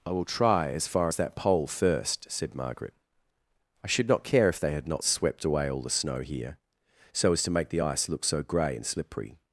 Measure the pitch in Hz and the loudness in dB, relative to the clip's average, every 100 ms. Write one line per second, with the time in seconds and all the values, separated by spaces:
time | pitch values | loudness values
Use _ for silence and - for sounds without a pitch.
0 | - 90 87 - 117 95 76 71 - 92 | -2 -2 -2 2 4 4 2 -2 -2 0
1 | 82 - 85 - 101 90 71 - 92 73 | 0 0 -4 -2 2 2 0 0 2 2
2 | - - - - 78 67 64 - - _ | -2 -6 -8 -8 -6 -6 -8 -8 -12 _
3 | _ _ _ _ _ _ _ _ 104 - | _ _ _ _ _ _ _ _ -2 0
4 | 120 123 - 135 101 - 78 76 73 78 | 2 2 4 6 6 4 -2 -2 -4 -2
5 | - - 82 - 80 73 69 67 62 - | -2 0 0 0 -2 0 0 -4 -4 -4
6 | 76 65 69 69 60 - _ _ _ _ | -2 -4 -6 -6 -8 -12 _ _ _ _
7 | _ - 95 85 - 85 82 82 76 71 | _ 0 2 2 2 0 0 -2 0 -2
8 | - 76 - 76 71 85 76 62 57 - | -2 -2 -2 -2 0 0 0 -2 -6 -6
9 | - - 52 - _ | -6 -8 -10 -16 _